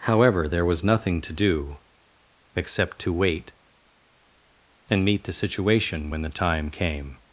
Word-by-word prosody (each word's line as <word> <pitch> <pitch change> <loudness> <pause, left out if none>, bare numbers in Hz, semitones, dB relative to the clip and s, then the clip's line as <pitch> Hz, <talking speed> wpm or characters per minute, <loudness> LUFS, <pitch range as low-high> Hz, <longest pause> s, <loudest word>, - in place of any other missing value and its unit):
However, 110 -8 +5
there 85 +2 0
was 85 0 +1
nothing 100 -5 +2
to 80 - -9
do 75 -6 0 0.8
except - - -1
to 90 - -1
wait 85 -2 0 1.4
and 95 -3 +3
meet 100 0 +2
the - - -6
situation 100 -6 0
when 80 +1 -5
the 80 - -4
time 80 -4 -1
came. 70 -5 -5
85 Hz, 140 wpm, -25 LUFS, 80-100 Hz, 1.4 s, However